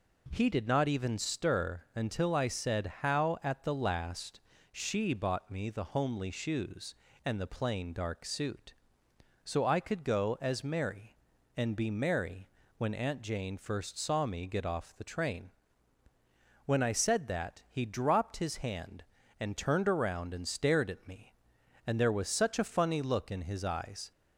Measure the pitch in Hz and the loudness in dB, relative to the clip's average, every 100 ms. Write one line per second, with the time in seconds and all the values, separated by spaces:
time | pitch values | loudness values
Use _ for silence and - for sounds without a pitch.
0 | _ _ - - 240 147 107 131 147 143 | _ _ -6 2 4 4 4 4 4 2
1 | 123 110 - - 170 110 87 87 - 113 | 0 0 -2 0 2 4 2 -4 -8 -2
2 | 110 - 175 160 127 - 123 107 104 - | -2 2 2 2 0 0 0 0 0 -4
3 | 139 143 160 165 143 131 - 143 110 85 | 0 2 2 0 -2 -2 -2 0 2 0
4 | 85 87 - - _ - _ - - 208 | -2 -6 -10 -14 _ -20 _ -8 -2 0
5 | 214 113 98 92 - 95 107 110 90 139 | 0 0 0 0 -2 -4 -4 -4 -2 0
6 | 135 110 95 - - 151 92 85 - - | 0 -2 -4 -4 -2 -2 -2 -8 -12 -14
7 | _ - 139 107 92 - 127 101 87 85 | _ -8 -4 -2 -4 -2 -2 0 -4 -2
8 | 87 82 - - 143 - - - _ _ | -4 -4 -8 -4 -4 -4 -16 -20 _ _
9 | _ _ _ _ - 147 123 165 - 208 | _ _ _ _ -2 2 4 2 2 -2
10 | 139 104 104 120 131 127 139 165 120 101 | 2 2 2 0 -2 -2 -2 -2 -2 -4
11 | 110 _ _ _ _ - 117 104 110 104 | -16 _ _ _ _ -2 0 2 0 2
12 | 151 160 85 92 95 _ _ _ 113 104 | 2 0 -2 -8 -16 _ _ _ -2 0
13 | 127 143 110 104 95 95 - 104 - - | -2 -4 -4 -2 -2 -6 -4 -4 -4 -8
14 | - 156 139 87 92 98 90 85 - - | -2 0 0 -4 -4 -2 -2 -4 -6 -16
15 | - - 160 85 92 _ _ _ _ _ | -10 -4 -2 -4 -10 _ _ _ _ _
16 | _ _ _ _ _ _ - 139 120 110 | _ _ _ _ _ _ 0 2 2 2
17 | - 233 123 87 87 - _ - 117 104 | 2 2 0 -4 -4 -10 _ -6 -4 0
18 | 131 190 226 - 165 - 123 92 87 90 | 4 4 2 -6 -6 -4 -4 -4 -6 -14
19 | - _ _ _ 104 101 - 160 202 180 | -20 _ _ _ -4 -2 2 2 4 2
20 | 107 87 87 87 90 - 143 160 98 87 | 2 0 -4 -6 -6 0 4 4 2 -6
21 | - 92 - _ _ _ _ _ - 113 | -12 -16 -18 _ _ _ _ _ -2 4
22 | 117 104 92 - 226 - 208 - 165 160 | 6 6 2 2 2 2 0 2 2 2
23 | 131 117 - 95 85 98 92 82 - 98 | 2 0 0 -6 -4 -2 -2 -2 -4 -10
24 | - _ _ | -14 _ _